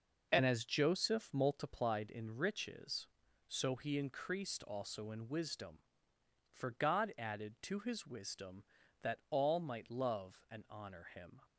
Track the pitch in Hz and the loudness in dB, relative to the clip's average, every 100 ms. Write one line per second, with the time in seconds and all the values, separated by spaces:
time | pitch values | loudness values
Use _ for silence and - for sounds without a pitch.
0 | _ _ _ - 131 117 - - 143 185 | _ _ _ 8 8 6 2 4 6 6
1 | - 220 - 139 135 - 123 - 117 107 | 2 0 0 4 4 2 -8 0 2 2
2 | 107 117 110 113 180 - - - - - | -2 -6 -6 -2 -2 -2 -8 -8 -6 -6
3 | - _ _ _ _ - 139 127 147 143 | -6 _ _ _ _ -2 0 0 0 0
4 | 139 - - 190 190 - - 104 101 - | 0 -4 -4 -2 -2 -6 -6 -6 -6 -6
5 | 107 110 113 156 156 - 92 80 _ _ | -6 -6 -2 -2 -2 -6 -10 -12 _ _
6 | _ _ _ _ _ - 127 120 151 180 | _ _ _ _ _ -6 -6 2 4 4
7 | 220 143 113 104 107 110 - 202 240 226 | 0 -2 -4 -2 -6 -8 -6 -4 -4 -6
8 | 143 120 95 - 95 95 - _ _ _ | -6 -8 -8 -8 -10 -12 -16 _ _ _
9 | 120 113 _ 143 143 170 160 117 - 120 | -4 -4 _ 2 4 2 0 -4 -4 0
10 | 127 107 92 - _ 110 - 107 101 87 | 2 0 -4 -14 _ -14 -12 -10 -10 -12
11 | 85 95 90 127 - | -14 -14 -14 -18 -20